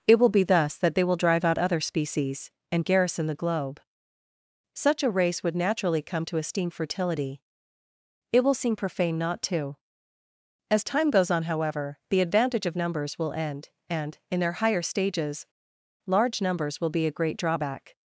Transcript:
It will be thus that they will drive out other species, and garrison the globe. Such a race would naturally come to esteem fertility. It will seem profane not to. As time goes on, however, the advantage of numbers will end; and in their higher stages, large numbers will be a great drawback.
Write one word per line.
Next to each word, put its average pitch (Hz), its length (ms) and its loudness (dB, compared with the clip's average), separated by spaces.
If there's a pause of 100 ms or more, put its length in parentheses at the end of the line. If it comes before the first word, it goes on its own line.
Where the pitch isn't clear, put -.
It 220 80 10
will 233 140 4
be 196 140 4
thus 170 340 4
that 165 180 0
they 180 80 4
will 180 120 2
drive 170 300 2
out 165 120 2
other 175 220 0
species, 147 720 -4 (200)
and 170 140 0
garrison 180 420 0
the 151 80 -4
globe. 151 440 -4 (960)
Such 294 300 0
a 247 80 2
race 180 320 0
would 165 120 0
naturally 175 460 0
come 165 240 -4
to 170 120 -4
esteem 175 320 -4
fertility. 156 720 -4 (920)
It 247 120 4
will 269 100 4
seem 240 220 0
profane 175 420 -2
not 165 260 -4
to. 147 320 -4 (960)
As 214 120 2
time 311 280 0
goes 185 180 4
on, 170 140 0
however, 156 560 -4 (100)
the 185 120 2
advantage 202 440 2
of 170 120 -2
numbers 165 420 -4
will 156 140 -2
end; 147 360 -6 (200)
and 156 280 -4 (140)
in 180 80 0
their 175 140 0
higher 220 280 0
stages, 170 640 -4 (640)
large 214 340 0
numbers 165 400 -2
will 165 80 0
be 160 160 0
a 156 60 0
great 160 260 -2
drawback. 160 580 -4 (180)